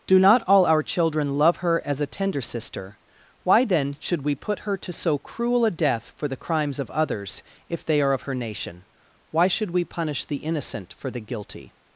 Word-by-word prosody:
Do 190 0 +7
not 205 +6 +7
all 195 -1 +7
our 155 -2 +4
children 155 -5 0
love 160 +4 +5
her 170 -1 +1
as 145 0 -2
a 145 - +1
tender 195 -1 -2
sister? 110 -4 -8 0.4
Why, 220 +7 +6
then, 140 - 0
should 170 -2 -2
we 145 0 +1
put 210 +8 -4
her 200 -1 -2
to 180 - -8
so 160 -3 0
cruel 235 - 0
a 220 - +3
death 145 -9 -1
for 150 - -2
the 135 - -5
crimes 150 -3 -2
of 135 - -3
others, 125 -11 -3 0.3
if 170 - -5
they 150 -2 +3
are 140 -1 +3
of 135 - -2
her 135 - -4
nation? 105 -7 -6 0.4
Why 170 +3 +4
should 190 0 0
we 175 0 +1
punish 155 -6 -3
the 145 - -3
innocent 145 - -5
for 130 - -7
the 125 - -6
guilty?" 110 -1 -9
155 Hz, 210 wpm, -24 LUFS, 135-180 Hz, 0.4 s, Do